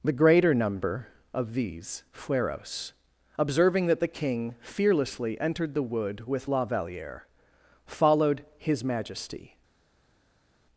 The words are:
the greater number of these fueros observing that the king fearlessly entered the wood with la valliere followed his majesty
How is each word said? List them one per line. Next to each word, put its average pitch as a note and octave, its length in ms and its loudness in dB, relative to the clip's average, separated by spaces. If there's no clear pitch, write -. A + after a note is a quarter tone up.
the D3 80 2
greater D#3+ 440 6
number G2+ 540 0
of B2 200 -4
these F#2+ 500 -6
fueros - 800 -6
observing F3 480 2
that E3+ 120 2
the E3+ 80 0
king A#2 540 -4
fearlessly C#3+ 800 0
entered D#3+ 320 -2
the D3 80 0
wood A2+ 460 -4
with C3+ 240 -4
la C3 160 0
valliere F2 640 -6
followed D3+ 580 2
his C#3 240 -2
majesty - 760 -8